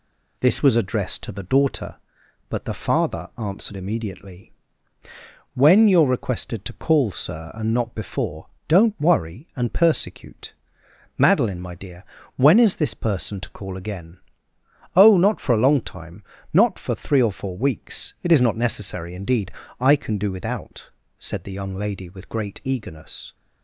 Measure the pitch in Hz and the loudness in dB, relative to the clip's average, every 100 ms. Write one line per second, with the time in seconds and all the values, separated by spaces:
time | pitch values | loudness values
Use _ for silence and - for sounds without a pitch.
0 | _ _ _ _ 127 - 143 113 95 107 | _ _ _ _ 0 4 2 2 0 -4
1 | 92 - - 101 92 135 139 - 87 - | -4 -6 -8 -10 0 0 0 -4 -10 -12
2 | _ _ _ _ _ 110 - - - 143 | _ _ _ _ _ -6 -4 -6 0 0
3 | 165 90 87 - 104 98 - 98 92 113 | 0 -4 -8 -6 -6 -4 -6 -6 -4 -4
4 | 110 90 98 90 92 _ _ _ _ _ | -4 -8 -14 -16 -18 _ _ _ _ _
5 | - - - - _ 123 143 202 220 180 | -20 -20 -20 -20 _ 2 6 6 6 6
6 | 139 127 - 120 - 110 - - - 156 | 4 0 -2 -4 -4 -6 -6 -8 0 2
7 | 117 - - 82 80 110 110 117 117 - | 2 -4 -6 -6 -10 -4 0 0 -2 -6
8 | - - 90 78 - _ - 170 226 - | -6 -4 -4 -6 -16 _ 2 4 4 2
9 | 151 131 82 92 - - 120 - 170 - | 2 2 0 -12 -12 -4 0 4 4 2
10 | - - - - - _ _ _ _ _ | -4 -10 -16 -14 -18 _ _ _ _ _
11 | _ - 143 180 113 90 90 87 92 87 | _ 0 2 2 0 -2 -8 -10 -12 -14
12 | - - - - 135 208 226 - 143 - | -20 -20 -18 4 6 6 4 2 -2 0
13 | 113 95 - 98 - - 98 92 95 95 | -2 0 -2 -6 -8 -10 -8 -6 -6 -8
14 | 82 85 _ _ _ _ _ _ - 170 | -10 -18 _ _ _ _ _ _ -2 6
15 | 220 190 190 190 - 113 127 147 - 98 | 8 8 4 0 0 2 4 2 -2 -10
16 | 80 90 - - - 165 233 - - 117 | -12 -14 -18 -20 0 2 2 0 -6 -6
17 | - 139 117 - 101 90 135 120 - - | 0 2 2 -2 -8 -2 -2 -2 -6 -4
18 | - _ 170 156 123 98 120 - - 95 | -4 _ 2 4 4 2 -2 0 -4 -4
19 | 85 90 98 123 95 - - - 127 147 | -8 -6 -2 -2 -2 -10 -18 -2 2 2
20 | - 104 101 92 110 120 - - - _ | 0 -2 -2 -4 -6 -8 -8 -16 -18 _
21 | _ _ - 101 95 95 98 95 104 98 | _ _ -6 -4 -6 -6 -6 -4 -4 -6
22 | 90 95 - 113 104 - 131 131 95 80 | -10 -12 -8 -6 -6 -6 -4 -4 -4 -12
23 | - - - _ _ _ | -14 -14 -16 _ _ _